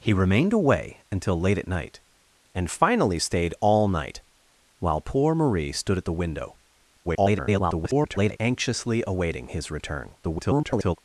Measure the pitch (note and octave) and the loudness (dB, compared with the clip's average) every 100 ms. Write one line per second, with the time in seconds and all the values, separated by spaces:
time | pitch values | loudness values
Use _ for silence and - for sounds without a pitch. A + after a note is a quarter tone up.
0 | - G2 F#2 G2+ F#3 A3+ D3 F2+ - - | 2 2 4 4 4 2 2 2 -2 -16
1 | _ G2 - F2 F#2 F#2 - F2+ B1+ - | _ -4 -2 0 2 0 -2 -6 -6 -16
2 | _ _ _ _ _ - F2 - E3+ A#3+ | _ _ _ _ _ -6 -6 0 2 4
3 | B2+ E2+ - F#2 E2+ - G#2 G#2+ G#2+ F2 | 2 0 -2 0 0 0 2 4 2 0
4 | C#2 - _ _ _ _ _ _ F2 D#2 | -4 -12 _ _ _ _ _ _ -2 -2
5 | - C3+ D3+ D#3+ D3 F#2 C#2+ - - F#2 | -2 0 2 2 2 2 -2 -4 -2 -2
6 | F2+ E2+ F2 D2 A#1+ - _ _ _ _ | -2 -4 -4 -4 -10 -14 _ _ _ _
7 | E2+ E2 G2 G#2 C#2+ G2 F2+ E2+ D#2+ C#3 | -4 2 4 4 2 2 2 0 0 0
8 | D3+ - G2+ - A2+ B2+ - A#2 A#2+ A2+ | 0 0 0 0 -2 -2 -2 -4 -2 -2
9 | G#2 F#2 E2+ B1+ B1 E2 - D2+ - D2 | 0 0 -2 -2 -8 -8 -6 -10 -6 -8
10 | G#1+ - F2 D#2+ - C3+ D3+ A2+ F#2+ E2 | -8 -8 -6 -4 0 0 0 0 0 -2